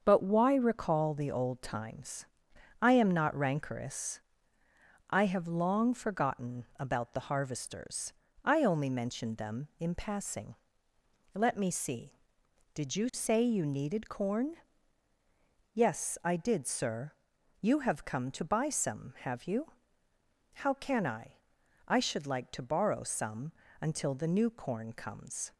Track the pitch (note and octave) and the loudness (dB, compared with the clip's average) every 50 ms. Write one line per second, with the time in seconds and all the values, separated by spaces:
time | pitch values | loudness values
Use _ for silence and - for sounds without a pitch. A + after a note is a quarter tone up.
0 | _ G#3 G3+ - - F#3+ G#3 G#3+ A#3 C4 C#4 C4+ A#3+ A#3 A3 - - - D#3+ D#3 | _ 8 6 6 6 4 4 6 6 6 4 4 4 2 0 0 0 2 2 4
1 | D#3 D#3 D3+ C#3+ D3 C#3 - A#2+ B2+ B2+ B2+ - - - - G#2+ A2 A2+ - - | 2 0 0 -2 -4 -2 0 0 0 -2 -2 -6 -8 -8 -6 -6 -6 -8 -12 -14
2 | - - - - - _ _ _ _ _ _ - - - - - A3 B3 B3+ B3 | -12 -12 -12 -12 -14 _ _ _ _ _ _ -20 -20 -20 -4 2 6 6 8 8
3 | A3+ G3 F3+ E3 D3+ D3 - C#3 C#3+ C3 C#3 D#3 - - A#2 A#2 A#2+ B2 - - | 8 6 4 4 2 2 2 0 0 0 0 -2 -4 -6 -8 -8 -8 -8 -8 -8
4 | - - - - _ _ _ _ _ _ _ _ _ _ _ _ - - - _ | -8 -8 -10 -12 _ _ _ _ _ _ _ _ _ _ _ _ -20 -20 -20 _
5 | _ - - F#3 G#3+ F#3+ F#3 F#3+ E3 E3+ E3 E3+ E3+ F3+ G3 G#3+ A3+ B3 A#3+ - | _ 0 2 2 4 4 2 -2 -2 -2 0 0 2 2 2 2 2 2 0 0
6 | - A3 F#3+ - D3+ C3+ - - A#2+ A#2+ B2 B2 A#2 _ - - C#3+ B2 C3+ A#2+ | -4 -4 0 0 0 0 0 -4 -8 -8 -8 -8 -12 _ -8 -8 -4 -2 -2 -2
7 | A#2+ _ _ C3 - - D3 C#3 C#3 C3 B2+ - - - - F#2 - - - - | -2 _ _ -8 -4 -2 -2 -2 0 -2 -6 -8 -8 -10 -10 -12 -12 -10 -8 -8
8 | - - - _ _ _ _ - - - C#4+ D#4+ D4 G#3 E3+ D3+ C#3+ C3+ C3 B2+ | -8 -10 -12 _ _ _ _ -4 0 2 4 4 6 4 4 4 2 0 0 0
9 | A#2 B2 - - C3 A2+ A2+ - A2 G#2+ G#2+ B2 D3 - _ _ E3 E3+ F3 - | -2 -4 -4 -4 -4 -4 -4 -4 -6 -6 -6 -6 -8 -10 _ _ -4 -2 -2 -2
10 | - - G3+ G3+ - - - - G#2 - - _ _ _ _ _ _ _ _ _ | -4 -4 -4 -4 -6 -6 -8 -8 -10 -12 -16 _ _ _ _ _ _ _ _ _
11 | _ _ _ _ _ _ _ F#3+ A3 B3 - F#3+ G3+ F3+ - - - - C3 A#2 | _ _ _ _ _ _ _ 2 2 2 2 2 0 0 0 -2 -4 -4 -6 -6
12 | C#3+ C#3 - _ _ _ _ _ _ _ _ _ _ _ _ - D3 C3 - F3+ | -8 -16 -20 _ _ _ _ _ _ _ _ _ _ _ _ -6 -4 -2 -2 -2
13 | A3 B3+ - - - - A3 A3 A#3+ B3 A3+ G3 D#3+ D3 C#3 C#3 C#3+ D3 F#3 A3 | -2 -2 -2 -2 0 2 4 4 4 4 2 2 2 0 0 0 -2 -2 -2 -4
14 | A3+ - - - G3+ G3 G3+ A3 B3+ D4+ E4+ - - _ _ _ _ _ _ _ | -6 -6 -6 -4 -2 0 0 0 -2 -2 -4 -10 -20 _ _ _ _ _ _ _
15 | _ _ _ _ _ _ _ _ _ _ _ _ _ _ _ A3 A#3 G#3 C#3+ - | _ _ _ _ _ _ _ _ _ _ _ _ _ _ _ 4 4 4 4 0
16 | - - - - - F3 F3 E3+ - A#3+ A3+ D#3+ B2 - - - C#3 A#2+ A2 A2+ | -4 -6 -6 -2 0 0 0 0 2 0 0 2 0 -4 -4 -2 -2 -2 -2 -4
17 | C3 D3 _ _ _ _ _ _ _ _ _ _ - G#3 C#4 D#4 C4+ A#3 E3 - | -8 -10 _ _ _ _ _ _ _ _ _ _ 2 2 2 4 2 0 -2 -2
18 | - - - C3 B2 C3 - - F3+ D#3 G#3 A3 C4+ D4+ B3 - - C3 A2 G#2+ | -4 -4 -4 -2 -2 -4 -4 -6 -2 0 0 0 2 0 0 0 0 -2 -2 -6
19 | G#2+ C3 - - - C#3 B2 - - E3+ F#3+ B3 D#4 - - _ _ _ _ _ | -12 -14 -16 -8 -6 -6 -6 -4 -4 -2 -2 -2 -2 -4 -14 _ _ _ _ _
20 | _ _ _ _ _ _ _ _ _ _ _ - - C#4+ C4+ C4+ - - C4+ A#3 | _ _ _ _ _ _ _ _ _ _ _ -4 -2 -2 -2 -2 -2 -2 0 0
21 | F#3 C3+ A2 A2+ A#2 - - _ _ _ _ _ _ _ _ _ _ - F#3+ B3 | 0 0 -4 -6 -10 -16 -20 _ _ _ _ _ _ _ _ _ _ 0 2 2
22 | B3 - - F#3 D3 C#3 C3 B2+ B2 _ - - C3 A#2+ D#3 E3 G#3 G3+ C3 - | 2 0 -4 -4 -2 -2 -2 -4 -4 _ -10 -10 -4 -2 0 2 2 2 0 0
23 | - - - - C3 A2 G#2+ A2+ C3 D#3+ _ - _ - - - - D#3 D3+ - | -4 -6 -4 -4 -4 -4 -4 -6 -8 -8 _ -14 _ -20 -12 -4 -4 -4 -2 0
24 | - D3 C3+ B2+ D#3+ D#3+ F3 G3+ A3+ A#3 A3 - - - A#2+ A2 A2+ A2+ A2+ - | -2 -2 -2 0 0 0 2 2 2 2 0 -4 -6 -6 -6 -4 -6 -10 -10 -10
25 | - G#2+ G#2 G#2 - - - - - - _ | -10 -10 -10 -10 -12 -10 -8 -8 -8 -8 _